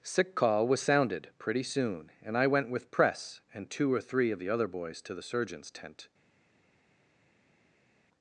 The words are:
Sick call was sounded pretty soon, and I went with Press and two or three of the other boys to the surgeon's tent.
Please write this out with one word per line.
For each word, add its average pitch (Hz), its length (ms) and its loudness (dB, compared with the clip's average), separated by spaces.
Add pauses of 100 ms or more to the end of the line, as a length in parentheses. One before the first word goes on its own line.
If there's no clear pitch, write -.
Sick - 320 0
call 110 320 4
was 127 140 2
sounded 123 560 2
pretty 117 260 -2
soon, 104 480 -4 (120)
and 107 140 -4
I 131 100 4
went 135 220 2
with 123 220 -6
Press - 520 0 (120)
and 101 160 -10
two 143 220 0
or 117 80 2
three 120 320 0
of 92 80 -4
the 90 100 -6
other 113 200 0
boys 87 340 -8
to 101 120 -10
the 87 80 -8
surgeon's 92 480 -6
tent. - 380 -18 (2250)